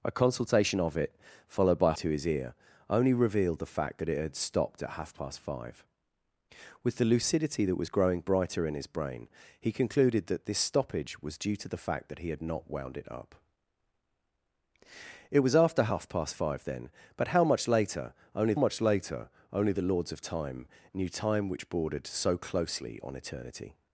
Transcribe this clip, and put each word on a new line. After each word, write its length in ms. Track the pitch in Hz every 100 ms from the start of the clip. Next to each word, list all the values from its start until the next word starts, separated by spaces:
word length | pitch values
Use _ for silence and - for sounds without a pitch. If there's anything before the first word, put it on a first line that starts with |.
A 80 | -
consultation 680 | - 127 - 117 110 101 98
of 180 | 82 78
it 180 | 71 _ - - _
followed 300 | - 95 85
by 160 | 85 78
to 140 | 82
his 160 | 76 80
ear 280 | 73 64 - _ _ -
only 240 | 107 131
revealed 460 | 120 117 107 90 80
the 80 | 80
fact 320 | - 73 -
that 100 | 80
it 100 | 73
had 180 | 78 -
stopped 460 | - - 71 -
at 80 | -
half 220 | - 78
past 260 | - 69 -
five. 440 | - 67 58 - _ _ _ _ _ _ _ - - -
With 140 | 123 -
the 80 |
lucidity 600 | 117 117 - 160 151 -
that 120 | 95 90
was 140 | 85
growing 300 | 101 92 87
brighter 460 | 82 95 90 - 80
in 80 |
his 120 | 76 67
brain, 420 | 85 71 62 57 - - _
he 120 | 113
concluded 540 | - 123 143 127 113 92
that 200 | 87 -
this 120 | 104
stoppage 600 | - 143 131 85 69 -
was 180 | 73 80
due 180 | 104 104
to 120 | -
the 80 | -
fact 320 | - 73 -
that 120 | 80
he 100 | 85
had 120 | 73
not 280 | 80 80 -
wound 260 | 71 67 69
it 140 | -
up.... 240 | 60 58 - _ _ _ _ _ _ _ _ _ _ _ _ _ _ - - - - -
It 100 | 143
was 180 | 131 147
after 260 | 165 -
half 240 | 110 95 -
past 300 | 90 76 -
five 260 | 80 69
then, 260 | - 64 62 - - -
but 120 | 123
how 140 | 175
much 240 | 156 120 -
later 460 | 113 104 82 60 - _
only 220 | - 110
much 260 | 107 127 -
later 480 | 110 101 - 65 57 _ _
only 240 | 98 104
the 80 | 95
Lords 320 | 90 90 80
of 80 | 78
Time 460 | - 85 73 64 64 - -
knew 160 | 92 90
Time 400 | - 110 107 98
which 220 | 90 -
bordered 360 | 87 78 71 -
so 300 | - 95 90
closely 640 | - 90 82 - 57 57
on 140 | - 65
Eternity. 600 | - 67 60 - 52 - _